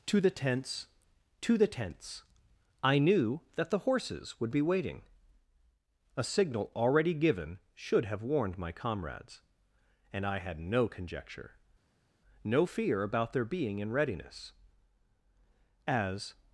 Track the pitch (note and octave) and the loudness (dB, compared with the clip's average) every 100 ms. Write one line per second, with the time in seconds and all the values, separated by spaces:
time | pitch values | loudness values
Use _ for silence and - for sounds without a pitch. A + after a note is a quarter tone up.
0 | - G#3 F#3 - C3+ B2+ C3+ - - _ | 2 4 4 2 2 2 -2 -10 -12 _
1 | _ _ _ _ - A3+ G#3 - F#2+ - | _ _ _ _ 2 4 4 2 -6 -8
2 | - - _ _ _ _ _ _ C3 C#3+ | -14 -16 _ _ _ _ _ _ 4 6
3 | D3+ G3+ A2 C#3+ _ - E3 G3 - C4 | 6 6 4 -2 _ -4 0 0 2 0
4 | - F2 - - A#2 C#3+ D3+ F#3+ A#2+ C2 | -2 -10 -10 -4 0 2 2 0 -2 -10
5 | - - _ _ _ _ _ _ _ _ | -16 -20 _ _ _ _ _ _ _ _
6 | _ - A#2+ - F#3 A#2 - - A#2+ D3+ | _ -6 -2 0 2 0 -4 0 4 4
7 | D#3+ D#3 D#3+ G2 D#2 F#2+ _ - - G3+ | 2 2 2 0 -4 -12 _ -18 0 0
8 | G#2 G#2+ A#2 D3+ G2+ F2+ E2+ - A#2+ G#2+ | 0 -6 -2 0 0 -4 -8 -4 -4 -4
9 | D#2 A#1+ - - _ _ _ _ _ _ | -6 -10 -16 -20 _ _ _ _ _ _
10 | _ G2 G2 G2 F2+ D#2 E2 B2 A2+ - | _ -4 -2 -4 -6 -8 -2 0 0 -2
11 | F2 D#2 - - - _ _ _ _ _ | -10 -10 -12 -16 -16 _ _ _ _ _
12 | _ _ _ - G#2+ B2 F3 - A3 G2+ | _ _ _ -10 0 2 2 -2 0 0
13 | G2+ A2+ A#2 C3+ A2 F#3 A#2+ G2+ G#2 B2 | 0 0 0 -2 -2 -2 -2 -4 -4 -2
14 | D3 F2 - - - - - _ _ _ | -2 -4 -10 -18 -20 -20 -20 _ _ _
15 | _ _ _ _ _ _ _ _ - B2+ | _ _ _ _ _ _ _ _ -2 0
16 | G2 G2 - - _ | 0 -4 -10 -16 _